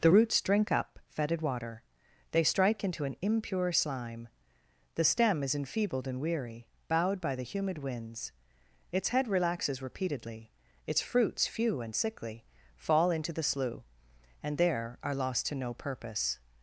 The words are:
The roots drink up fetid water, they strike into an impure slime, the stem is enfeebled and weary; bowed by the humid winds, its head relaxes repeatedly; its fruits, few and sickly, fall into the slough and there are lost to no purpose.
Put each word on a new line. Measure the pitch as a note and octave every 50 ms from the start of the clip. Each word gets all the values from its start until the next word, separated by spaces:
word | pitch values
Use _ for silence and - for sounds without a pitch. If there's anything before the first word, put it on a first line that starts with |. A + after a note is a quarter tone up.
The | - E3
roots | F3 G#3+ A3+ - - -
drink | - - G3+ G#3 G#3+ -
up | D#3 A#2+ - _ _ - - _
fetid | - - D3+ D3 E3 D3+
water, | D#3 D3 B2+ A#2+ A#2 A#2 A2+ A2+ _ _ _ _ _ _ _ _ _ _
they | - E3 D#3+
strike | - - - F#3+ G3+ A3+ - -
into | F#3 E3+ -
an | D3 C#3 C3+ _
impure | - G#3 A3 A3+ - - G3 F#3 F3+ F3+
slime, | E3+ - - D#3 C#3 B2+ A#2+ A#2 A#2 A#2 A#2 A#2 _ _ _ _ _ _ _ _ _ _ _ _ _
the | -
stem | D#3 - - - A#3 A3 F#3 D3+
is | C#3 C3 -
enfeebled | C#3+ C#3+ - - A3 G#3+ F#3+ - C3 C3
and | C#3 B2+ B2+
weary; | C#3+ E3 E3+ D3+ B2+ A#2 A2+ A#2 A#2+ _ _ _ _
bowed | _ D#3+ D#3+ F3 F#3+ G3 F#3
by | - D3 C3
the | B2+
humid | B2+ - - G3 G3 G3 F3+ D#3
winds, | C3+ C3+ B2 A#2+ A2+ A2+ A2+ - - - _ _ _ _ _ _ _ _ _ _ _ -
its | - F#3+ - -
head | A#3+ B3+ C4
relaxes | A#3+ G3 F#3 F3+ E3+ F3 E3+ - - C3+ B2
repeatedly; | C3 B2+ _ - F#3+ F3 D3+ A#2+ - A2+ A2+ A2 A2 - _ _ _ _ _ _ _
its | - D3+ -
fruits, | - - - B3 A#3 C3+ - - - -
few | - - A#3 A#3 F3+ B2+
and | A#2 A2+ G#2+
sickly, | - - A3 A3 - C3+ A2+ A2 A#2 _ - _ - - - -
fall | - - - D#3 D#3 E3+ F3+
into | E3+ D#3+ D#3 -
the | D3+ D#3+
slough | D3+ - - C#3 C3 A#2+ A2+ A2+ - - - - - - - - - - - -
and | - D3+ D3+
there | C#3 F3 F3 C#3+ A#2 A#2 A#2 B2 -
are | - C#3+ C#3+
lost | C3+ C3 C3 B2 - -
to | - -
no | C3+ C3 A#2+ A#2+
purpose. | - - C#3+ C3 - - A2+ G#2+ - - - - - _ _ _ -